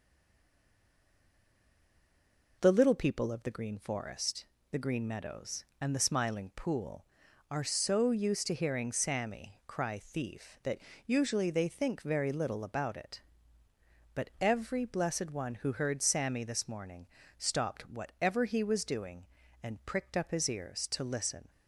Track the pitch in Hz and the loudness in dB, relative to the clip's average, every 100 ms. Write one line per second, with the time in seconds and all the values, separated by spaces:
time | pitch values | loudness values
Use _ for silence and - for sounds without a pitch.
0 | _ _ _ _ _ _ _ _ _ _ | _ _ _ _ _ _ _ _ _ _
1 | _ _ _ _ _ _ _ _ _ _ | _ _ _ _ _ _ _ _ _ _
2 | _ _ _ _ _ _ 185 190 277 233 | _ _ _ _ _ _ 8 10 8 6
3 | 147 - 117 113 123 113 113 104 - 101 | 2 2 -2 -2 -6 -4 -6 -6 -4 -4
4 | - - - - - _ _ 143 131 120 | -4 -4 -4 -6 -14 _ _ -4 0 0
5 | 113 110 - 53 - - - _ 139 135 | 0 -4 -6 -10 -10 -10 -12 _ -2 2
6 | - 135 117 107 95 - 175 143 80 50 | 2 2 0 -2 -8 -6 -2 -2 -2 -12
7 | - _ - - _ 143 143 - - 202 | -18 _ -20 -20 _ -4 -2 0 2 4
8 | 247 226 202 202 - 165 160 131 120 120 | 4 4 2 0 0 0 0 0 -2 0
9 | - 131 113 92 101 - - - 120 104 | 0 0 -2 -8 -14 -18 -12 -4 -4 -4
10 | - - 110 - - - 131 - - - | -6 -4 -4 -8 -18 -8 -4 -4 -6 -16
11 | - 262 277 214 185 160 165 - 277 208 | 2 2 4 2 2 2 0 0 -2 0
12 | 147 151 139 147 147 107 107 139 135 - | 0 2 2 0 0 -2 -2 -2 -2 -4
13 | - - - - - - _ _ _ - | -12 -16 -18 -20 -20 -20 _ _ _ -20
14 | - - - - 190 233 220 254 240 185 | -8 -6 -6 2 2 4 0 -2 -2 0
15 | 170 - 170 147 127 120 143 127 147 143 | 0 0 -4 -4 -4 -2 -2 0 0 2
16 | - 160 135 123 117 117 - 107 95 87 | 2 2 0 -2 -2 -4 -4 -8 -10 -14
17 | 90 - - - - - 113 - - 117 | -16 -20 -20 -4 -2 0 0 -4 -12 -10
18 | - _ 180 214 233 226 208 214 - 120 | -10 _ 0 2 0 2 2 0 0 -2
19 | 95 87 90 - - - 117 110 - 190 | -4 -12 -18 -20 -20 -10 -8 -8 -4 -4
20 | - 180 165 165 151 107 87 - - - | -2 -4 -2 -2 0 -2 -6 -6 -6 -4
21 | 127 123 - - - _ | -2 -2 -2 -6 -16 _